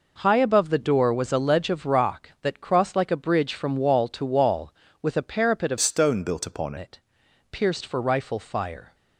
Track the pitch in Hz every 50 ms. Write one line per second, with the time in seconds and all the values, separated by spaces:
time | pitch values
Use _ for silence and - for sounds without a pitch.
0 | _ _ _ - - 196 214 247 262 226 214 208 180 156 160 147 - 147 143 135
1 | 127 120 117 123 127 - 139 131 135 143 147 170 165 - 180 156 - 139 139 127
2 | 123 104 85 - - - _ _ - 143 - _ - - 185 180 196 - - 190
3 | 185 - 175 143 - 170 170 165 147 131 - - - 143 139 135 131 143 139 123
4 | 117 123 - - 139 131 127 139 135 120 95 80 80 78 _ _ _ _ _ _
5 | - 156 - 131 131 - - 214 226 233 220 - 180 143 131 110 - - - -
6 | 156 151 127 98 85 90 85 78 - 87 _ - 80 71 71 78 92 _ - _
7 | _ _ _ _ _ _ _ _ _ _ - - 214 190 170 - - - - 131
8 | 117 127 131 135 - - 120 107 - - - 110 95 90 82 62 - - _ _
9 | _ _ _